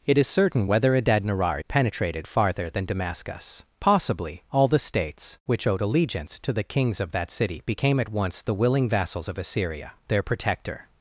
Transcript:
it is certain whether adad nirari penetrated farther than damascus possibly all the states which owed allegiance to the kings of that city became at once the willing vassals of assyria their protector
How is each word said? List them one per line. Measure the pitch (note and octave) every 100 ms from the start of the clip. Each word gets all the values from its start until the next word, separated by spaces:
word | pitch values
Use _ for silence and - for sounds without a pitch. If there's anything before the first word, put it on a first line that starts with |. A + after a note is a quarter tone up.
it | - C#3
is | C3+
certain | - G3 A#2+ G2
whether | G#2+ C3 C3
adad | A#2+ G#2+
nirari | G#2 G2 F2 D2+ -
penetrated | C#3+ A#2+ - F2 D#2+ -
farther | - G2+ F2+ E2+
than | G2+ F#2+
damascus | F#2+ F2+ E2+ - - - - - _
possibly | G3+ G3+ - F2 E2 D2+ _
all | C3+ C3+
the | D3
states | - G#2 D#2 - - - -
which | A#2+ A#2+
owed | F#2+
allegiance | G#2 C#3+ D#3 F2 D#2 -
to | -
the | G#2+
kings | G2+ C#3 B2+ G2+
of | F#2+
that | F#2 F2
city | - G#2 D#2+ -
became | G#2+ C#3 C#3
at | G#2+
once | G#2 F#2+ -
the | -
willing | G2 A#2+ C3+ B2
vassals | G#2 F#2+ - E2
of | F#2
assyria | F2+ A2 F2+ D#2 - - -
their | G#2
protector | - A#2 A2 F#2 - D#2 - _